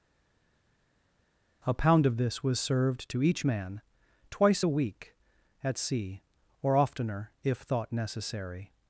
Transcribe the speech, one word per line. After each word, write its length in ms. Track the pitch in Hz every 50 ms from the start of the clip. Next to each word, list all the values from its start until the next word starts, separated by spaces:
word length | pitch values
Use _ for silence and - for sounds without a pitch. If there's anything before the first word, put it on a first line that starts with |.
| _ _ _ _ _ _ _ _ _ _ _ _ _ _ _ _ _ _ _ _ _ _ _ _ _ _ _ _ _ _ _ _ -
A 80 | 131
pound 320 | 123 - - 160 165 160 143
of 120 | 135 117
this 260 | 113 123 117 - -
was 160 | - 131 127 -
served 500 | - - 135 127 127 131 127 127 - _
to 140 | - 123
each 240 | 135 170 175 - -
man, 380 | 139 117 104 95 92 98 104 _ _ _ _ _ _ _ _ _ _
twice 340 | - - 202 202 196 -
a 60 | - 170
week, 460 | 139 151 143 104 - _ - - _ _ _ _ _ _ _ _ _ _ -
at 120 | 135 127
sea, 460 | - - - 135 120 101 92 95 95 _ _ _ _ _ _ _ _
or 140 | - 135 135
oftener 560 | 139 147 - - - 120 110 104 98 107 - _ _
if 160 | - 135 123 -
thought 300 | - - 135 117 110 -
necessary. 840 | 113 117 113 104 - 113 101 - - 104 95 90 90 92 104 - _ _ _